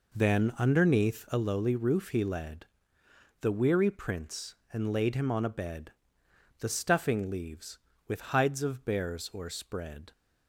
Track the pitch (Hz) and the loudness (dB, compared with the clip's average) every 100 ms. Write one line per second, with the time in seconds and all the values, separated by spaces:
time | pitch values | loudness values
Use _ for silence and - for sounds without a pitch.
0 | _ 107 107 104 110 - 123 143 175 120 | _ 2 4 4 2 2 4 6 6 6
1 | 107 - - 120 107 101 117 123 117 180 | 4 0 -4 -2 0 0 0 0 2 0
2 | - 120 101 90 78 78 - _ _ _ | 0 -2 0 -2 -6 -12 -18 _ _ _
3 | _ - _ _ 113 104 131 175 202 196 | _ -20 _ _ -2 2 2 4 2 0
4 | - 90 78 - - - _ 113 107 107 | -6 -4 -6 -12 -12 -18 _ -4 0 2
5 | 113 127 139 113 113 104 87 82 78 _ | 0 0 -2 0 -2 -4 -6 -8 -12 _
6 | _ _ _ _ _ _ 120 - - 170 | _ _ _ _ _ _ -6 -4 2 2
7 | - 110 95 95 82 78 - - _ _ | 2 0 -2 -4 -6 -10 -16 -18 _ _
8 | - 107 - 131 139 139 143 131 - 101 | -8 -8 0 2 2 0 -4 -4 -2 -2
9 | 87 85 - 101 85 - - 92 82 73 | -2 -6 -8 -10 -10 -10 -8 -8 -8 -12
10 | 82 _ _ _ | -16 _ _ _